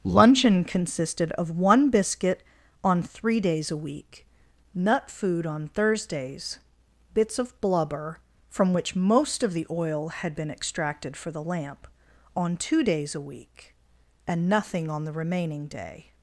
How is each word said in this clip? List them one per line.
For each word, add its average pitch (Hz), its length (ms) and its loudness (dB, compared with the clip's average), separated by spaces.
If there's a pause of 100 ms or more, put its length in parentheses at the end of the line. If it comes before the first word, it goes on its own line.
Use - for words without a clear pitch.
Luncheon 202 600 6
consisted 165 680 -2
of 165 180 -4
one 196 380 4
biscuit 190 520 0 (420)
on 180 200 2
three 226 360 -2
days 160 300 -2
a 156 80 -4
week, 151 480 -12 (480)
nut 208 380 0
food 170 340 -2
on 151 300 -6
Thursdays, 208 840 -2 (540)
bits 220 240 0
of 247 240 -6
blubber, 156 580 -2 (300)
from 185 240 4
which 175 240 0
most 220 480 2
of 202 100 0
the 165 160 -4
oil 160 400 -2
had 160 260 -6
been 156 140 -6
extracted - 680 -6
for - 140 -10
the 151 120 -8
lamp, 156 440 -6 (480)
on 175 200 0
two 311 280 0
days 156 300 0
a 151 80 -6
week, 135 540 -18 (520)
and 170 220 0
nothing 190 400 0
on 151 140 -4
the 156 80 -8
remaining 160 560 -4
day. 90 460 -14 (100)